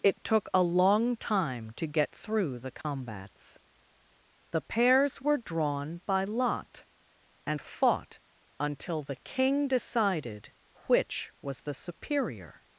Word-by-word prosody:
It 200 - +3
took 220 -2 +2
a 185 - +5
long 195 +7 +4
time 140 - -1
to - - -3
get 150 -1 +1
through 205 - -2
the 130 +2 -8
combats; 120 -11 -8 0.9
the 160 - 0
pairs 255 - +4
were 295 +2 +3
drawn 160 - -3
by 190 -1 +2
lot, 235 +5 -2 0.6
and 150 -2 -2
fought - - 0 0.4
until 150 +2 -2
the 140 -1 -7
king 275 +2 +1
decided 195 - 0 0.3
which - - +2
was 135 -2 -5
the 145 - -5
superior. 165 - -4
175 Hz, 120 wpm, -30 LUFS, 140-225 Hz, 0.9 s, a